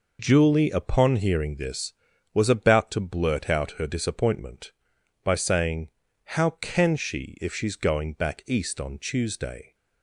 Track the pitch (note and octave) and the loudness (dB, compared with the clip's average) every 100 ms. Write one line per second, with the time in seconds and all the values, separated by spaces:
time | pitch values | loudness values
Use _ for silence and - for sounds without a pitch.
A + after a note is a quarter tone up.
0 | _ - - C#3 D3+ D3+ D3+ F#2 - - | _ -8 4 6 6 4 0 -2 0 2
1 | C3 B2 G2+ E2 D2+ C#2 C2 - - _ | 4 4 2 0 -2 -6 -8 -8 -12 _
2 | _ _ _ - A2 A#2+ - A2 - A2 | _ _ _ 0 2 4 6 6 4 -6
3 | F#2 F2 E2 D2 - D#2+ D2 - D#2 D#2+ | -6 -2 0 0 0 -2 -2 -6 -6 -4
4 | - - A#2 - A#1+ A#1+ - _ _ _ | -6 0 -2 -2 -8 -14 -20 _ _ _
5 | _ _ - F2+ - F2+ E2 D#2+ D#2 _ | _ _ -2 -2 2 0 2 -2 -8 _
6 | _ _ - - E3 - - - E3+ D#3 | _ _ -6 0 0 -2 -4 2 2 2
7 | - D2 - - E2+ - G#2+ - F2+ D#2 | -4 -8 -10 -8 -8 -4 -6 -2 0 0
8 | D#2 D#2 D#2+ - - B2 E2 - C#2 C#2 | -4 -4 -4 -6 -4 -4 -2 -8 -8 -8
9 | - B2+ A2+ - B1 B1 - _ _ _ | -6 -4 -4 -6 -8 -10 -18 _ _ _